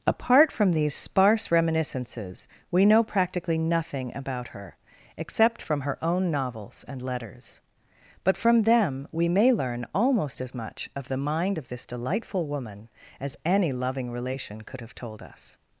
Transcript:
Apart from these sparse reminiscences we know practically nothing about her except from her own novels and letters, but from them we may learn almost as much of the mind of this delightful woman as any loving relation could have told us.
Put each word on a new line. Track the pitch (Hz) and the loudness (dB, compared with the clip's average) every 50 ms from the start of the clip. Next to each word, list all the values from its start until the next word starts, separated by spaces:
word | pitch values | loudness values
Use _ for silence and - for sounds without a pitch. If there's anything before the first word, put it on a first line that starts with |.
| _ | _
Apart | - - - - - 247 277 320 302 | -2 -2 -2 2 4 6 6 6 4
from | - - 214 190 170 | 4 2 2 4 4
these | 160 151 151 - | 2 2 2 2
sparse | - - - _ 196 190 202 220 214 - - | 2 0 2 _ 4 4 4 4 2 2 2
reminiscences | 170 170 165 165 160 160 160 - - 131 123 - - 117 101 92 90 - - - - - _ _ | 2 2 4 2 2 2 0 0 0 -2 -4 -4 -6 -6 -6 -4 -2 -4 -4 -4 -10 -20 _ _
we | - 180 196 | 2 4 6
know | 208 214 226 226 | 6 6 6 4
practically | - - 202 185 - - 175 - - 165 160 | 2 0 -2 0 0 -2 -4 -2 0 0 0
nothing | 160 160 170 165 160 - - 135 127 123 - | 2 2 0 0 0 -2 -6 -6 -6 -4 -6
about | 131 131 139 131 123 120 - | -6 -6 -4 -6 -6 -6 -8
her | - 104 101 90 - _ _ _ _ _ - - _ | -10 -12 -12 -12 -14 _ _ _ _ _ -20 -18 _
except | - 160 - - - 220 226 226 - | -10 -6 -4 2 4 4 2 2 -4
from | - - 156 143 | -4 -2 -2 -2
her | 131 143 - _ | 0 -4 -4 _
own | - 165 175 185 190 175 | -2 0 0 0 0 0
novels | 156 143 135 127 120 113 104 - - - - | 0 -2 -2 -4 -6 -8 -10 -8 -8 -10 -8
and | - 139 127 123 | -8 -8 -6 -4
letters, | 127 127 123 120 101 - - - - - - _ _ _ _ _ _ _ _ _ - - _ _ | -4 -4 -4 -6 -8 -10 -8 -6 -6 -6 -8 _ _ _ _ _ _ _ _ _ -20 -20 _ _
but | 190 185 | 0 0
from | - - 233 233 233 208 | 2 2 4 4 4 4
them | 220 233 240 202 147 131 135 139 - | 4 4 4 4 0 -2 -4 -8 -6
we | - 165 170 170 | -2 0 0 2
may | 175 190 226 262 | 4 4 4 4
learn | 247 175 135 123 120 120 123 - - | 4 2 0 -2 -2 -4 -6 -4 0
almost | 170 226 269 269 208 156 135 - - | 0 2 2 2 2 0 -2 -4 -6
as | 127 123 - | -6 -4 -4
much | 123 113 104 - - - - _ | -6 -6 -6 -8 -10 -10 -8 _
of | 139 131 | -8 -4
the | - 135 | -2 -2
mind | 135 139 143 156 160 180 196 202 160 | -2 0 -2 0 0 0 0 -2 -4
of | 131 - | -4 -6
this | 123 117 - | -6 -6 -6
delightful | - 123 120 120 131 165 233 220 - - 190 165 | -6 -6 -4 -2 -2 -2 -2 -4 -4 -4 -4 -2
woman | 143 147 143 123 110 101 101 113 - _ _ - - - - | -2 -4 -4 -4 -8 -10 -12 -14 -18 _ _ -20 -20 -10 -8
as | 131 139 - - _ | -6 -6 -6 -4 _
any | 170 185 202 196 147 | 2 2 2 2 2
loving | 131 123 127 127 131 135 123 123 | 0 0 -2 -2 -2 -2 -4 -4
relation | 120 123 123 127 131 135 - - 104 110 | -4 -4 -4 -4 -4 -6 -6 -10 -10 -12
could | 110 - - 123 | -10 -10 -10 -10
have | 117 110 - | -10 -12 -10
told | - 127 113 107 104 | -10 -10 -10 -8 -10
us. | 95 - - - - - - _ _ _ _ _ | -12 -14 -12 -8 -8 -8 -10 _ _ _ _ _